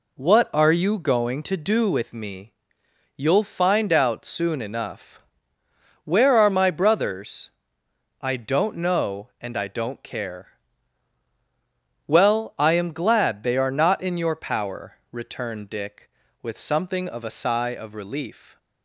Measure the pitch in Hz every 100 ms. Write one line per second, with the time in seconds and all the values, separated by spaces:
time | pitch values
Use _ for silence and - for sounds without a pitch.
0 | _ - 139 220 - 151 156 170 190 214
1 | 147 123 120 135 - 185 151 220 220 139
2 | - 117 104 95 104 _ _ _ _ _
3 | _ - 143 196 208 - 185 208 208 160
4 | 127 113 - - 170 151 104 117 104 95
5 | - - _ _ _ _ _ _ _ _
6 | - 180 269 240 208 190 190 156 196 208
7 | 117 95 104 - - _ _ _ _ _
8 | _ _ 131 131 113 135 208 170 170 175
9 | 110 98 107 _ 120 110 101 117 113 135
10 | - 117 98 90 - _ _ _ _ _
11 | _ _ _ _ _ _ _ _ _ _
12 | - 160 202 220 220 - 151 170 175 156
13 | 180 226 143 104 123 127 131 135 165 190
14 | 185 175 165 156 - 120 104 92 98 _
15 | _ 120 117 - 120 110 101 107 101 _
16 | _ _ _ _ 117 110 - 151 185 185
17 | 180 120 110 - 127 117 120 120 107 107
18 | 98 139 120 - - _ _ _